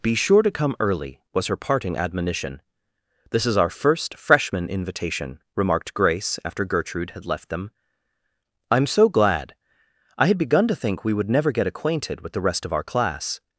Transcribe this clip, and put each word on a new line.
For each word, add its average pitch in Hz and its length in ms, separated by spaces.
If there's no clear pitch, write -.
"Be 113 140
sure 196 260
to 214 100
come 143 280
early," 80 420
was - 160
her 98 100
parting 107 380
admonition. 87 640
"This 113 160
is 117 100
our 87 140
first - 480
freshman 101 500
invitation," 85 760
remarked 90 380
Grace 95 500
after 101 220
Gertrude 87 460
had 85 140
left 78 240
them. 90 220
"I'm 131 160
so 214 220
glad. 98 440
I 131 80
had 185 140
begun 165 280
to 220 80
think 101 300
we 110 100
would 104 160
never 147 220
get 104 160
acquainted 147 540
with 82 100
the 95 100
rest 90 220
of 85 80
our 78 120
class." 101 560